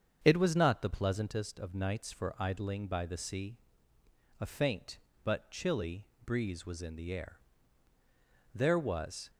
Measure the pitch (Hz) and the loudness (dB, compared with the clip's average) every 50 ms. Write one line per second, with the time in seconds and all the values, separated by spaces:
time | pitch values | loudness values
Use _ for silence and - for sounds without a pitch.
0 | _ _ _ _ - 156 160 175 185 180 160 170 165 139 107 - - 98 - - | _ _ _ _ 8 8 8 8 4 4 6 6 6 6 6 4 -2 -4 -2 0
1 | 101 98 92 101 110 101 - 110 104 - - - 104 92 90 98 95 95 101 113 | 2 2 2 0 -2 -2 -2 -4 -4 -4 -8 -10 -8 -6 -2 -2 0 0 -2 -2
2 | - - - - - 87 - - 95 92 95 95 101 101 98 101 104 95 95 87 | -6 -12 -8 -6 -6 -6 -4 -2 -2 -2 0 -2 -2 -4 -4 -4 -4 -2 -2 -2
3 | 87 85 90 82 - - - 95 98 101 117 - _ _ _ _ _ _ _ _ | -2 -4 -6 -6 -6 -6 -6 -6 -6 -8 -10 -14 _ _ _ _ _ _ _ _
4 | _ - _ _ _ _ - - 107 - - - 147 139 107 - - - - - | _ -20 _ _ _ _ -10 -8 -8 -8 0 0 2 2 2 -2 -8 -16 -18 -18
5 | _ _ _ _ _ 110 104 - - _ - - - 185 165 113 85 85 85 98 | _ _ _ _ _ 0 0 0 -2 _ -14 -4 0 0 0 0 0 -4 -6 -8
6 | 107 _ _ _ - - 120 120 117 98 90 82 - - 87 82 87 82 80 80 | -12 _ _ _ -6 -2 -2 -2 0 -2 -4 -6 -8 -10 -8 -8 -8 -8 -8 -8
7 | 82 85 92 90 - - - - _ _ _ _ _ _ _ _ _ _ _ _ | -6 -6 -4 -6 -6 -8 -14 -20 _ _ _ _ _ _ _ _ _ _ _ _
8 | _ _ _ _ _ _ _ _ _ _ - 101 131 156 175 170 151 113 87 80 | _ _ _ _ _ _ _ _ _ _ -2 0 2 4 4 2 2 0 -2 -2
9 | 78 76 - - - - _ | -4 -6 -8 -14 -14 -14 _